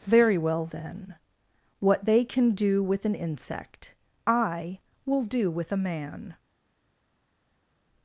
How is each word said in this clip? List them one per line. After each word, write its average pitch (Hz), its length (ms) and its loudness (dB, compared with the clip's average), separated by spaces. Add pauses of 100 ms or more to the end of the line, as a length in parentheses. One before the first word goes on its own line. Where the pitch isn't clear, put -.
Very 226 320 6
well, 160 280 0
then. 160 480 -12 (680)
What 196 280 2
they 226 180 4
can 240 280 2
do 196 300 2
with 196 220 -2
an 214 100 0
insect, - 800 -8 (340)
I 185 500 -2 (280)
will 269 180 0
do 214 260 0
with 165 220 -4
a 196 60 0
man!" 165 580 -6 (1700)